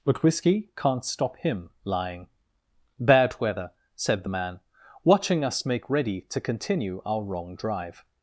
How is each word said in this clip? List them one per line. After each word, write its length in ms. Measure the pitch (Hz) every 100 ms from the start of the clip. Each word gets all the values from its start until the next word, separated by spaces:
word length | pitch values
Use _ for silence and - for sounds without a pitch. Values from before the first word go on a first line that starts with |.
But 200 | - 131
whiskey 480 | 160 160 175 208 -
can't 300 | - 139 127
stop 320 | - - 127 -
him 320 | 170 104 85 _
lying."" 440 | 98 92 92 87 90 _ _ _ _ _ _ _
Bad 400 | 123 131 123 -
weather," 320 | 113 95 90 _ _
said 280 | - - 104
the 60 | 92
man, 340 | 95 92 90 _ _ - -
watching 400 | 160 196 - 170
us 220 | 135 -
make 240 | 135 123 -
ready 320 | 143 120 95 _
to 100 | 127
continue 600 | - 117 - 190 101 92
our 180 | 104 110
wrong 320 | 101 90 87
drive. 500 | 90 110 98 87 - _ _